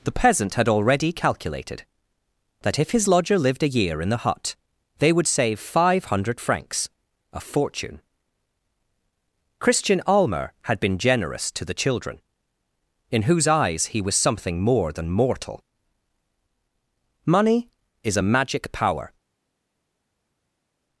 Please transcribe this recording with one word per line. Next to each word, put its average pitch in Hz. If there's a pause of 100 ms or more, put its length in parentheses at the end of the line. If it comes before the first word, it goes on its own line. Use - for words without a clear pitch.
The 143
peasant -
had 113
already 120
calculated 87 (800)
that 104
if 151
his 214
lodger 185
lived 131
a 151
year 92
in 90
the 113
hut, - (440)
they 151
would 165
save 113
five 180
hundred 101
francs - (440)
a -
fortune. - (1600)
Christian 208
Almer 135 (100)
had 113
been 95
generous 95
to -
the 87
children, - (920)
in 113
whose 156
eyes 127
he 110
was 95
something 95
more 104
than 82
mortal. 110 (1600)
Money 220 (320)
is 98
a 101
magic 123
power. 85 (1900)